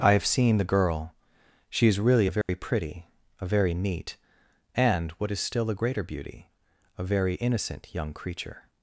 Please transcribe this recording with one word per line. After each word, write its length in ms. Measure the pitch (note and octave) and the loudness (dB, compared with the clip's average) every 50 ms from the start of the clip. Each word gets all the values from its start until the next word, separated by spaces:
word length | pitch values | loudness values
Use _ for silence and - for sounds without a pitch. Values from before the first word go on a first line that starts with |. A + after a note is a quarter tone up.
| - | 6
I 100 | G#2 G2+ | 6 4
have 120 | G2+ - | 4 2
seen 320 | - - - B2+ A#2 A2 | 0 0 2 4 4 4
the 80 | G#2 F#2+ | 2 2
girl. 480 | F2+ G2 G2 F#2+ F2 E2 D#2 D#2 D#2+ _ _ _ _ _ _ _ _ _ _ _ _ | 2 2 2 2 2 0 -2 -6 -10 _ _ _ _ _ _ _ _ _ _ _ _
She 180 | - - A#2+ | 0 4 4
is 120 | A2 G2 G2+ | 4 4 4
really 280 | G#2 A#2+ B2+ A#2+ G2+ | 2 4 4 4 4
a 60 | E2 | 2
very 240 | F2+ G#2+ G#2 - F2+ | 0 -2 -2 -2 -4
pretty, 520 | - - - C3 G#2+ E2+ D2+ D2+ F2 - _ _ _ _ _ _ _ | -6 -4 -4 -2 -2 -2 -4 -10 -12 -16 _ _ _ _ _ _ _
a 60 | G2 | -4
very 280 | F#2 G#2+ G#2 G2 F2+ E2+ | 0 2 2 2 2 2
neat, 420 | F2 F#2+ G2+ F2+ E2 - - - _ _ _ _ _ _ _ _ _ _ _ _ | 0 0 -2 -2 -4 -6 -10 -14 _ _ _ _ _ _ _ _ _ _ _ _
and, 360 | A#2 B2+ A#2+ G2 E2+ E2+ D#2+ | 2 2 4 2 2 -2 -4
what 200 | - _ G#2 G2+ | -4 _ -4 -4
is 80 | G#2 - | -4 -4
still 300 | - - - A#2+ A2+ A2 | -6 -4 -2 -2 -2 -2
a 60 | G#2+ | -2
greater 280 | G2 A#2 B2 B2+ G#2+ E2+ | -2 -2 -2 -2 -4 -6
beauty, 460 | - D2+ C#2+ C#2+ - - - - _ _ _ _ _ _ _ _ _ _ | -6 -8 -10 -10 -10 -14 -14 -20 _ _ _ _ _ _ _ _ _ _
a 60 | - F#2 | -8 -2
very 320 | F2+ G#2 G2 F#2+ F#2+ F2+ | 0 2 2 2 0 0
innocent 600 | - A#2 B2 B2 A2 - - D#2 - - - - | 0 0 0 0 0 -2 -6 -8 -10 -12 -8 -6
young 180 | F2 D#2 D2+ | -6 -4 -4
creature. 520 | D2+ - - F2 E2+ - - - - - - _ _ _ | -6 -8 -8 -8 -8 -8 -10 -12 -14 -16 -20 _ _ _